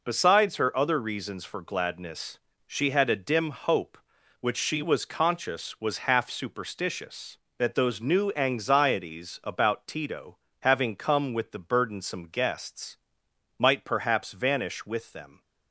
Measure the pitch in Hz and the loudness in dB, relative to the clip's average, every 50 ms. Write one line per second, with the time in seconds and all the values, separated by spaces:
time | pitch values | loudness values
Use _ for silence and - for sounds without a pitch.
0 | _ 123 117 - - 180 196 208 214 196 - - 139 127 - 127 147 160 165 139 | _ -4 -2 4 6 6 6 6 6 4 2 0 0 2 2 2 2 2 0 -2
1 | 113 110 107 101 90 101 98 92 - - - 98 87 - 101 92 90 87 82 85 | -2 -2 -6 -4 -6 -6 -8 -8 -10 -10 -10 -10 -8 -4 -2 -2 0 -2 -4 -6
2 | 90 85 80 - - - - _ _ _ _ _ _ _ - - 147 139 131 147 | -10 -10 -10 -10 -10 -12 -12 _ _ _ _ _ _ _ -4 -2 -2 2 2 2
3 | 135 123 110 98 90 - 151 165 165 151 131 - - - 165 131 - _ - - | 4 2 2 -2 0 0 0 0 0 -2 -8 -4 0 2 2 2 2 _ -14 -20
4 | _ _ _ _ _ _ _ _ - 123 120 - - - 156 151 147 170 151 131 | _ _ _ _ _ _ _ _ -4 -2 -2 0 -2 -2 -2 -2 2 2 2 0
5 | - _ - - 156 170 175 165 - - 82 - - - - _ 110 110 101 - | 0 _ -2 2 2 2 2 0 -4 -8 -6 -6 -8 -12 -10 _ -4 -4 -4 -2
6 | - - 127 123 120 - - - 135 107 _ 104 92 - - - 175 180 - - | 0 2 2 2 2 0 -8 -8 -8 -8 _ -10 -10 -10 -6 -4 -4 -4 -4 -6
7 | - - - - - - - _ _ _ _ _ 123 117 - 143 131 123 107 98 | -12 -12 -14 -16 -16 -16 -18 _ _ _ _ _ 0 2 2 2 2 2 0 -2
8 | 110 135 170 196 208 202 - 147 139 131 127 113 101 131 139 143 147 139 117 98 | 0 2 2 2 2 0 0 0 0 0 0 -2 2 4 4 4 6 4 2 0
9 | 87 82 80 82 87 - - - - 107 90 - 117 107 104 - _ - - 156 | -4 -8 -12 -12 -12 -14 -16 -10 -10 -8 0 2 2 2 2 0 _ -10 -8 -6
10 | 156 131 82 71 - - 104 _ _ _ _ _ - 131 135 120 131 117 101 - | -6 -6 -6 -8 -10 -16 -20 _ _ _ _ _ 4 4 6 6 4 -2 -2 -4
11 | - - 147 143 143 135 117 113 107 _ - 101 87 _ 123 123 123 113 104 98 | 0 2 2 2 2 0 -2 -4 -4 _ -10 -14 -4 _ 2 2 2 0 -4 -8
12 | 87 - - 92 82 80 - 123 127 113 80 - - - _ - - - - _ | -8 -8 -8 -8 -10 -6 -2 -2 0 0 -2 -4 -10 -16 _ -14 -16 -16 -16 _
13 | _ _ _ _ _ _ _ _ _ _ _ _ 123 131 139 117 _ - 120 104 | _ _ _ _ _ _ _ _ _ _ _ _ 4 4 4 4 _ -4 -4 -2
14 | - 120 113 104 - - - 92 123 131 143 131 101 90 - - - 101 110 113 | 2 2 2 2 0 -4 -8 -2 0 0 0 0 -2 -4 -6 -8 -8 -6 -6 -6
15 | - - _ 80 73 69 73 _ _ _ _ _ _ _ | -6 -8 _ -16 -16 -16 -20 _ _ _ _ _ _ _